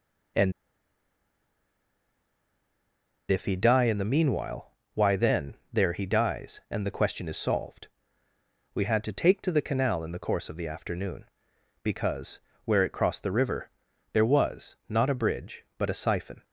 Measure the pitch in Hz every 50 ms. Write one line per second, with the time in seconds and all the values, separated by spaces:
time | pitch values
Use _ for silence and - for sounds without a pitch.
0 | _ _ _ _ _ _ _ - 101 95 92 _ _ _ _ _ _ _ _ _
1 | _ _ _ _ _ _ _ _ _ _ _ _ _ _ _ _ _ _ _ _
2 | _ _ _ _ _ _ _ _ _ _ _ _ _ _ _ _ _ _ _ _
3 | _ _ _ _ _ - 95 - - 98 95 92 104 117 127 131 123 117 107 101
4 | 98 107 127 156 160 143 101 71 55 58 57 - - _ _ _ _ _ _ 107
5 | 107 101 101 95 113 113 131 92 71 71 - _ _ _ - 113 98 87 82 -
6 | 98 92 110 107 117 104 73 55 - - - - _ _ - 107 101 98 - -
7 | 107 98 - - 90 82 78 - - 127 120 - - - - - - _ _ _
8 | _ _ _ _ _ _ _ _ _ _ _ _ _ _ _ 101 98 101 113 107
9 | - 110 101 - - 175 196 - - 190 156 151 - - 143 131 135 120 92 82
10 | 82 82 85 90 - - 104 87 - - 80 82 85 78 78 - - - 87 87
11 | 98 95 76 52 50 _ _ _ _ _ _ _ _ _ _ _ _ 110 98 -
12 | - 95 73 69 67 - - - _ _ _ _ _ - 107 101 95 - - -
13 | 110 90 - - - 98 92 113 131 120 85 65 - _ _ _ _ _ _ _
14 | _ _ - 110 110 117 143 143 104 64 - - - - - _ _ - 107 113
15 | 123 135 139 123 117 101 76 65 80 - - - _ _ _ _ 104 - 92 -
16 | - 117 104 92 - - - - _ _